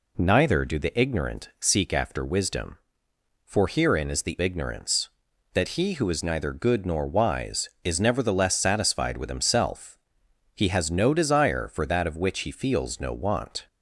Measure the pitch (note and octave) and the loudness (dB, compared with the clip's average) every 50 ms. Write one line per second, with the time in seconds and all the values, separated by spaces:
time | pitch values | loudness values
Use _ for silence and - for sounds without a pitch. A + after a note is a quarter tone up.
0 | _ _ _ - F2 F2+ G2+ B2+ D#3+ D3 F#2 C#2+ C2+ B1+ D#2+ D2+ - E2+ - A#2+ | _ _ _ 0 2 6 6 6 6 4 2 0 0 0 -4 -2 -2 -2 0 0
1 | C3 C#3 B2+ F#2 C#2 A#1+ A1+ G#1 - - _ _ - - - G#2 F2+ - E2 C#2+ | 0 2 0 -2 -2 -2 -6 -8 -12 -16 _ _ -2 2 2 2 2 2 0 -2
2 | C2 - - - C2+ C2+ E2+ G2 F#2+ - - B1 G1+ G1+ - _ _ _ _ _ | -2 -2 -4 -6 -4 0 0 -2 -2 -2 -4 -6 -6 -8 -14 _ _ _ _ _
3 | _ _ _ _ _ _ _ _ _ _ - G#2 G2 F2+ - D#3 E3 D#3 G#2+ D#2+ | _ _ _ _ _ _ _ _ _ _ 2 2 2 2 2 2 4 4 4 2
4 | D2 C#2+ C#2+ - - - E2 - F2 F#2+ F2+ E2+ C#2 B1 A1+ G1+ - - - - | 0 0 -2 -4 -4 -4 -2 -2 -2 -2 0 -2 -4 -4 -6 -8 -4 -2 -2 -2
5 | - - _ _ _ _ _ _ _ _ _ F#2+ F#2 - - E3 F3+ G3+ F#3+ C#3 | -2 -6 _ _ _ _ _ _ _ _ _ -2 -2 -2 -2 -2 -2 -2 -2 -2
6 | A#2 F#2 E2 D2+ - E2+ E2 D#2+ D#2 D2 C2+ C#2 - A#2+ B2 A2+ - F2 E2 D#2 | -2 -2 -2 -2 -2 -2 -2 -2 -2 -4 -6 -2 0 0 0 2 0 -2 -2 -2
7 | C#2+ C#2 D#2+ G#2 A2+ G#2+ C#2+ B1+ A#1+ G#1 G#1+ - - - _ _ _ F2+ E2 F#2+ | -2 0 2 2 2 2 0 -2 -6 -6 -6 -8 -8 -8 _ _ _ -2 0 2
8 | G#2 A#2 B2 C3+ B2 A2+ F#2+ F#2 F#2+ F2+ - - - F#2+ G2+ G#2+ G2 - - - | 2 2 2 2 0 0 2 2 2 2 2 0 2 0 0 2 0 0 0 0
9 | - B1 B1 - - - - - - - - A#2+ G2+ - - - - - - _ | -4 -4 -4 -6 -6 -6 -4 -2 0 2 2 2 2 0 -4 -10 -16 -20 -20 _
10 | _ _ _ _ _ _ _ _ _ _ _ - A2 F#2 F#2+ F#2 E2 D#2 F2 F2+ | _ _ _ _ _ _ _ _ _ _ _ 0 0 2 2 0 0 0 0 2
11 | G#2 C3 D#3 E3+ E3 C#3 D3 D3 D3 A#2 C2 B1 A1+ - - - D#2 C#2+ E2+ F2 | 2 4 4 2 2 2 4 4 4 2 2 -2 -6 -6 -4 -4 -2 0 0 0
12 | E2+ E2+ D#2 E2 F2+ F#2+ - - - D2 C2+ - - C3+ B2+ D#2 C2 A#1+ - - | 0 -2 -2 0 -2 -2 -2 -2 -8 -8 -8 -4 -2 0 0 0 0 -2 -6 -6
13 | C2+ B1+ A#1+ A#1 - G2+ G2+ B1+ - - _ - - _ _ _ | -6 -6 -6 -4 -2 -2 -2 -2 -4 -8 _ -12 -12 _ _ _